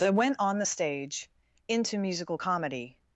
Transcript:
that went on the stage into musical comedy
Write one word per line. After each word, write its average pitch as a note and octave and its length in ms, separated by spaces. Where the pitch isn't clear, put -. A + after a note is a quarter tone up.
that G3 140
went B3 220
on G3+ 200
the G3+ 80
stage C#3+ 640
into A3+ 320
musical F3 400
comedy C#3+ 600